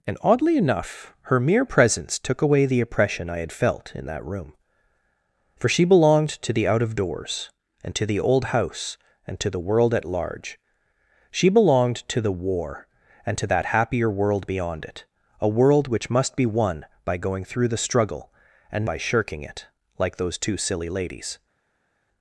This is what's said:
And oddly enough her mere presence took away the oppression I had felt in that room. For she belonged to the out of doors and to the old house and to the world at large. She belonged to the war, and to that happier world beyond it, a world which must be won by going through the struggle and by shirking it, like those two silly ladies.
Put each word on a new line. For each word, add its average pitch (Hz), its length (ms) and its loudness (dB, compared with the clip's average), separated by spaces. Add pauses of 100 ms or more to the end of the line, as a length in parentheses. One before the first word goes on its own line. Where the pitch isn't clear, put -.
And 101 140 -6
oddly 294 360 4
enough 127 560 -2 (100)
her 127 160 2
mere 185 260 4
presence - 540 2
took - 240 -4
away 143 240 4
the 127 140 0
oppression 98 500 -2
I 85 100 -6
had 82 120 -8
felt - 420 -2
in 67 120 -10
that 69 180 -8
room. 85 300 -10 (1040)
For - 100 -2
she - 160 4
belonged 156 460 6 (120)
to - 100 -6
the 110 140 0
out 110 160 2
of 113 140 -2
doors - 540 -6 (340)
and - 120 -8
to 107 100 -2
the 101 140 -2
old 127 260 2
house - 520 -4 (300)
and 90 120 -10
to 104 100 -2
the 90 100 -4
world 117 340 2
at 107 120 -2
large. 82 520 -6 (720)
She - 200 4
belonged 135 580 4
to - 120 -2
the 107 120 0
war, 87 560 -6 (360)
and 104 140 -4
to - 80 -4
that 92 200 0
happier 113 440 0
world 101 380 0
beyond 87 360 -6
it, - 200 -16 (360)
a 107 80 0
world 139 380 4
which 117 240 -4
must 127 260 0
be 131 100 2
won 104 380 0 (200)
by 90 140 -2
going 95 260 -4
through 120 240 -2
the 113 100 -2
struggle 101 540 -2 (400)
and 107 180 -2
by 82 140 -4
shirking 92 440 -2
it, - 240 -16 (300)
like 92 200 -2
those 90 200 -4
two 101 220 -4
silly 85 320 -4
ladies. 90 500 -8 (800)